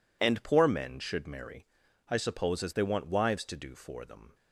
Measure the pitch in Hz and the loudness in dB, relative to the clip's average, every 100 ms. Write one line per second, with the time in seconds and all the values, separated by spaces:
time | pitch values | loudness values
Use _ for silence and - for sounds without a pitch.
0 | _ _ 117 117 - 147 165 85 64 65 | _ _ 2 2 4 6 6 4 -4 -8
1 | - 85 76 69 60 - _ _ _ _ | -6 -6 -6 -10 -10 -14 _ _ _ _
2 | _ 117 - - 87 87 92 - 98 104 | _ 0 0 0 0 0 -2 0 2 0
3 | 78 98 113 104 - 78 67 64 - 62 | 2 2 2 0 -6 -10 -12 -14 -12 -12
4 | 58 52 55 _ _ | -12 -16 -20 _ _